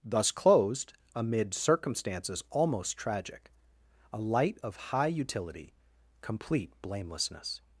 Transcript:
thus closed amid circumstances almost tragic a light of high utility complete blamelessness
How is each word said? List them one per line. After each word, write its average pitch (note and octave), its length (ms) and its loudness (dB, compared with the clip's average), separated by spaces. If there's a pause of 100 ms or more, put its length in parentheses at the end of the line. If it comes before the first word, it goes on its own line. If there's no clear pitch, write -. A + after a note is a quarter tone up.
thus A2 280 2
closed C3 640 4 (220)
amid A2+ 380 0
circumstances G#2 960 0
almost D3 480 0
tragic - 540 -6 (600)
a G#2+ 80 -8
light A#2 440 2
of A2 120 -6
high C#3 320 -2
utility G2 680 -4 (480)
complete A2 500 -2 (100)
blamelessness E2+ 800 -8 (180)